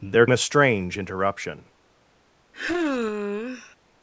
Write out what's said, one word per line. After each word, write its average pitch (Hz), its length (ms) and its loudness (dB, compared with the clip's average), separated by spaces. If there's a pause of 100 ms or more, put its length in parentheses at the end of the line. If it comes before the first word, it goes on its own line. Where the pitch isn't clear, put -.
There 107 260 6
a 127 80 6
strange 107 580 2
interruption. 95 680 -4 (2500)